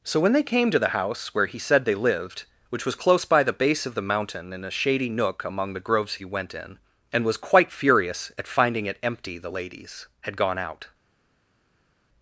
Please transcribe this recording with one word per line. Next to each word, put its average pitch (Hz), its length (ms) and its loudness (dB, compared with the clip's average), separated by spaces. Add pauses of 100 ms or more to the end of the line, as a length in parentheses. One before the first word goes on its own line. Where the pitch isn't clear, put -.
So, - 160 -2
when 190 140 4
they 294 100 4
came 240 280 0
to - 80 2
the 101 100 2
house 101 440 -4
where 104 120 2
he - 140 -10
said 135 260 2
they 110 100 4
lived, 95 500 -2 (240)
which - 160 -6
was 123 100 -2
close 180 300 4
by 151 180 6
the 123 100 2
base 147 320 0
of 120 100 -10
the 117 60 -2
mountain 98 520 -4
in 92 100 -10
a 95 80 -10
shady 135 380 -2
nook 110 340 -2
among 95 300 -4
the 92 60 -8
groves 107 360 0
he 95 100 -16
went 92 300 -8
in, 87 240 -14 (320)
and 117 140 -2
was 110 120 0
quite - 340 6
furious 104 640 2
at 101 100 -10
finding 117 380 2
it 101 180 -6
empty 113 340 -6
the 85 140 -10
ladies, - 580 -10 (140)
had 98 160 -8
gone 95 220 0
out. 82 300 -10 (1300)